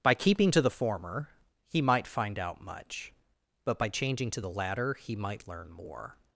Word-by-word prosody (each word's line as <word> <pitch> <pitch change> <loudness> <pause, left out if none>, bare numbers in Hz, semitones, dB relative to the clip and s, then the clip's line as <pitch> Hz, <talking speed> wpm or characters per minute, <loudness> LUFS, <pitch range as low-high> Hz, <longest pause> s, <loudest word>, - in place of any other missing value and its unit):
By 125 -2 +8
keeping 200 - +6
to 165 -2 +7
the - - +4
former, 110 - -3 0.4
he 160 - +2
might 125 -2 +5
find 105 -3 -3
out 85 -2 -5
much; - - -10 0.5
but - - 0
by 110 - +1
changing 130 +1 -1
to - - -3
the 95 - -6
latter 100 +8 -1
he 115 -3 -8
might 105 0 -6
learn 85 -2 -12
more? 85 0 -13
110 Hz, 190 wpm, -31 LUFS, 95-135 Hz, 0.5 s, By